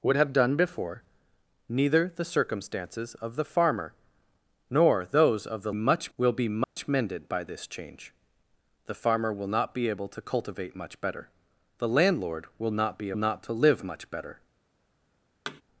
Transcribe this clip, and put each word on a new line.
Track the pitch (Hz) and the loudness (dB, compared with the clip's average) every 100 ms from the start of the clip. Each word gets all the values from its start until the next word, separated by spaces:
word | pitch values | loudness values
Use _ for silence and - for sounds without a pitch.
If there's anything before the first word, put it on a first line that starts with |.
would | 120 | 2
have | 135 147 | 4 4
done | 135 123 | 4 4
before, | 143 175 - 87 90 _ _ _ _ _ _ - | 2 0 -2 -8 -8 _ _ _ _ _ _ -4
neither | 123 143 156 180 | 0 4 4 2
the | 180 | -6
circumstances | 170 151 - 104 - 101 90 - 117 | -2 0 0 -4 -6 -8 -6 -8 -10
of | - 117 | -8 -8
the | 120 | -6
farmer, | 147 - 170 110 80 _ _ _ _ _ _ _ _ | -2 2 2 2 -6 _ _ _ _ _ _ _ _
nor | 135 170 104 | 4 6 4
those | 90 147 156 107 | 2 4 4 2
of | - 107 | -4 -6
the | 107 | -2
much, | 104 113 170 - - | 0 2 0 -2 2
will | 123 | 2
be | 123 113 | 2 -2
much | 107 - - - | -2 -4 -6 -2
mended | 139 104 87 73 | 0 0 -6 -4
by | 90 | -6
this | 87 80 - | -6 -12 -12
change. | - 76 71 - _ _ _ _ _ _ _ - | -12 -14 -16 -20 _ _ _ _ _ _ _ -12
The | 104 | -2
farmer | 117 113 113 | 2 2 0
will | 101 101 | -2 -2
not | 107 120 | -2 -2
be | 127 117 | -2 -2
able | 98 101 | -2 -6
to | - | -10
cultivate | - 123 107 98 92 92 | -4 -4 -4 -8 -8 -8
much | 82 - | -12 -6
better; | 98 - - _ _ _ _ _ | -6 -6 -14 _ _ _ _ _
the | 117 | 0
landlord | 127 190 151 90 80 85 _ | 4 4 2 -2 -6 -10 _
will | 113 | -2
not | 107 110 - | 0 -2 -2
be | 101 101 | -6 -2
not | 107 104 | -2 -2
to | - | -6
live | 113 151 127 | 4 4 4
much | 92 80 - | -2 -10 -10
better. | 82 76 - _ _ _ _ _ _ _ _ _ _ - - _ _ | -10 -10 -16 _ _ _ _ _ _ _ _ _ _ -12 -12 _ _